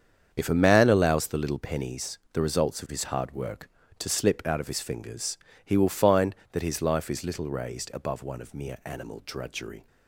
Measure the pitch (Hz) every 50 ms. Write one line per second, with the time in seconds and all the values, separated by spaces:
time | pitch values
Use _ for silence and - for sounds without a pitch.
0 | _ _ _ _ _ _ _ - - - - 87 92 95 101 107 120 123 107 95
1 | 90 80 78 78 - - - 76 76 71 71 67 - - 76 71 65 64 64 65
2 | - - - _ _ _ - 82 80 76 71 87 78 73 - - - - 76 65
3 | - - 71 65 65 64 69 69 64 57 53 - - _ _ _ _ _ - _
4 | - - - - - 104 92 - - 82 78 73 73 - 71 - - - 62 57
5 | 55 58 57 58 - - - _ _ - - - _ - 101 98 98 92 - -
6 | - 101 98 95 95 98 104 _ _ _ - 87 85 82 78 - 82 80 80 80
7 | - - 73 67 - 87 90 - 80 71 69 65 62 60 60 60 - - - 67
8 | _ 76 67 62 65 67 65 62 60 - - 71 71 67 64 - _ - 71 64
9 | 64 60 55 57 _ - - 67 62 62 - - 58 55 55 53 _ _ _ _
10 | _